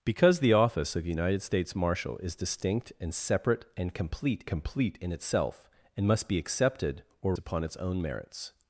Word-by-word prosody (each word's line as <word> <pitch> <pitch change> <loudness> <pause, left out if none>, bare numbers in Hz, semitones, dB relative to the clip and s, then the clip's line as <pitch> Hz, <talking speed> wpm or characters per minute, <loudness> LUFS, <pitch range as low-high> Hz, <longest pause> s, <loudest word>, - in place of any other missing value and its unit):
Because 175 +10 +6
the 125 -6 +7
office 115 +2 +4
of 85 -1 -2
United 85 +3 0
States 90 -3 -1
Marshal 90 -1 -1
is 90 -2 -6
distinct 95 +5 -2
and 85 -3 -6
separate - - +1
and 90 0 -3
complete 85 -1 -3
complete 115 - -2
in 90 -1 -4
itself, 85 - -2 0.3
and 100 0 +1
must 110 +1 +3
be 95 - +2
accepted 85 - 0 0.2
or 95 -1 +1
upon 80 -2 -4
its 80 - -7
own 90 0 -2
merits. 80 - -7
90 Hz, 170 wpm, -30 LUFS, 85-105 Hz, 0.3 s, the